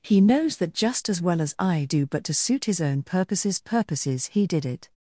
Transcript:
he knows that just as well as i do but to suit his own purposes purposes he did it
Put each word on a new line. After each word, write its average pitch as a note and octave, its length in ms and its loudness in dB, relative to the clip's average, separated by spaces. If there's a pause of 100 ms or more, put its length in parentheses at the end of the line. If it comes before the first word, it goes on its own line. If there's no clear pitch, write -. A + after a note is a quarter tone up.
he G3+ 160 4
knows C4 380 4
that E3 160 -4
just A3+ 360 -2
as F3+ 120 -2
well E3+ 200 0
as D3 180 -2
i E3+ 280 0
do D3 180 2
but D3 200 -4
to D#3 80 -4
suit - 320 -2
his F3+ 160 -2
own C#3 220 0
purposes F#3 560 -2
purposes D3 680 -4
he G3+ 180 0
did E3 220 0
it B2+ 240 -8 (200)